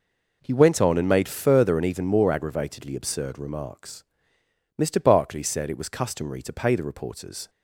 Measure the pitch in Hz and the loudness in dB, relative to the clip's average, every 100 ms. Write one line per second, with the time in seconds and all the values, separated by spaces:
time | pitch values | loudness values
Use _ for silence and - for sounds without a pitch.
0 | _ _ _ _ - 127 160 160 90 85 | _ _ _ _ -6 6 6 6 4 4
1 | 92 95 92 - 143 135 104 80 90 92 | 4 2 2 -2 4 4 4 2 0 -2
2 | 90 107 98 76 78 78 73 - 71 65 | 0 2 2 0 -4 -6 -6 -10 -10 -10
3 | - - 67 67 71 76 67 - - - | -8 -6 -8 -8 -10 -8 -10 -14 -20 -20
4 | _ _ _ _ _ _ _ - 156 185 | _ _ _ _ _ _ _ -6 -4 2
5 | 135 95 73 76 71 - 73 67 73 - | 6 6 4 -8 -6 -6 -6 -8 -10 -8
6 | 123 - 76 65 - - 120 113 73 - | -8 -6 -8 -8 -12 -4 -2 0 -4 -8
7 | 62 - - - - _ | -12 -12 -16 -16 -18 _